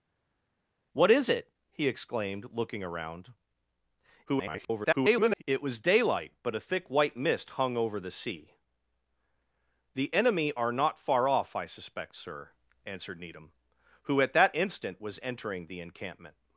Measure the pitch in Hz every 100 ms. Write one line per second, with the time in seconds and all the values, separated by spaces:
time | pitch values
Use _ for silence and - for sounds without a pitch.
0 | _ _ _ _ _ _ _ _ _ 135
1 | 180 262 247 104 - _ _ - 143 113
2 | - 120 98 101 117 117 113 107 92 85
3 | 80 85 92 - _ _ _ _ _ _
4 | _ _ - 139 98 78 - 110 104 156
5 | 135 240 226 202 - 135 139 113 170 214
6 | 214 95 78 _ 123 107 - 180 - 135
7 | 151 120 156 117 - - 131 120 113 104
8 | 90 - 123 82 - _ _ _ _ _
9 | _ _ _ _ _ _ _ _ _ 131
10 | 143 170 240 185 151 120 120 123 151 -
11 | - 127 131 131 92 101 87 - - -
12 | 80 - 90 73 71 _ _ _ - 95
13 | - 87 85 78 78 _ _ _ _ _
14 | - 139 131 156 190 147 190 - 101 92
15 | 104 98 123 120 110 92 82 90 85 -
16 | 98 - 82 _ _